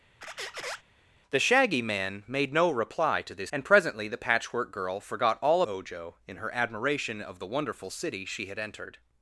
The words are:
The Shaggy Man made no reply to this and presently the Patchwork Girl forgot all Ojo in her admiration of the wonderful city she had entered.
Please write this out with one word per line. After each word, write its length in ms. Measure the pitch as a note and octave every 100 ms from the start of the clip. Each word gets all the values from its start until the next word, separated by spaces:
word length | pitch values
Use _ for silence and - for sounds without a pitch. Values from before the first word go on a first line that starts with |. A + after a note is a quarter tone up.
| _ _ - - F#4+ - B4+ - _ _ _ _ _
The 80 | C3+
Shaggy 420 | - C4 B3+ C#3
Man 420 | A2+ G2+ F#2+ G2+ G2+
made 260 | C3+ C#3
no 180 | D3+ F3
reply 520 | B2+ A2 - D#3 F#2+
to 120 | -
this 160 | G2 F#2+
and 120 | C#3+
presently 440 | - G3+ E3 A2 G#2+
the 100 | A#2
Patchwork 540 | B2+ A#2 - A#2+ A#2
Girl 280 | G2 F#2 G2
forgot 380 | - G#2+ A#2 A2+
all 200 | C#3 F3 D3
Ojo 480 | F#2+ F2+ F2 E2+ _ -
in 100 | F2+
her 160 | G#2+
admiration 680 | B2 A#2 A2 C3+ C#3+ - G#2+
of 180 | G2 F2+
the 80 | F#2
wonderful 440 | C3+ C3+ G2 F#2+
city 340 | - E3+ G2+
she 220 | F#2+ - G2
had 120 | G2+
entered. 400 | G#2+ - F#2+ - _ _